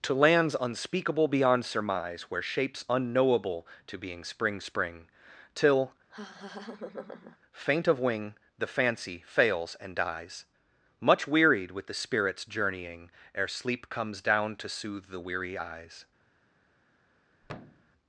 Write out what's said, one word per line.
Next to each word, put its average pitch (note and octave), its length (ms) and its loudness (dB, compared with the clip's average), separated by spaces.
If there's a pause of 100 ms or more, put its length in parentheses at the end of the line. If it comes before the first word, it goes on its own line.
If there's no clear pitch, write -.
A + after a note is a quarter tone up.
To C3+ 120 -2
lands D#3 440 6
unspeakable D#3 680 0
beyond C3 380 4
surmise, F#2 580 -2
Where F2+ 180 -4
shapes - 460 -4
unknowable A#2+ 800 2 (200)
to G2+ 100 -12
being F2+ 260 -10
spring G2+ 380 -4
spring, E2+ 480 -4 (460)
Till, C3+ 380 4 (1600)
faint D#3 340 2
of D3+ 120 4
wing, A2 360 0 (220)
the A2 100 -2
Fancy A2+ 580 -2
fails F#2 520 2
and F#2 180 -12
dies E2+ 520 -6 (520)
Much D3 280 4
wearied C#3+ 440 4
with F#2+ 160 -10
the G2+ 60 -12
spirit's G2 520 -2
journeying, F#2 640 -6 (240)
Ere G2 140 0
sleep - 400 -4
comes G#2+ 320 -6
down G#2+ 360 0
to G#2 120 -10
soothe G2+ 380 -8
the F#2 140 -10
weary F2+ 400 -6
eyes. E2+ 500 -12 (2000)